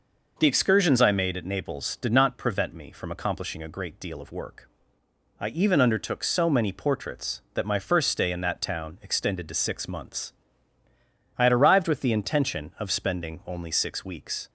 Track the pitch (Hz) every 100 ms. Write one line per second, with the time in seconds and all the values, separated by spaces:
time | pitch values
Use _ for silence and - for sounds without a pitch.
0 | _ _ _ _ 156 - - 196 175 127
1 | 113 101 92 90 85 98 92 71 - -
2 | 117 123 135 - 123 101 85 82 73 -
3 | 87 85 104 92 90 80 80 98 90 -
4 | 87 73 71 87 64 - - _ _ _
5 | _ _ _ _ 110 143 202 170 123 107
6 | - 104 - - 170 135 107 - 147 135
7 | 76 64 - - _ - 92 104 - 170
8 | - - 92 87 90 82 - 85 78 80
9 | - - 113 92 80 - - - - 87
10 | - - - _ _ _ _ _ _ _
11 | _ _ _ - 123 123 147 190 170 147
12 | 127 110 - - - 80 76 - 101 -
13 | 101 90 82 78 - 90 85 80 - -
14 | 95 82 - - -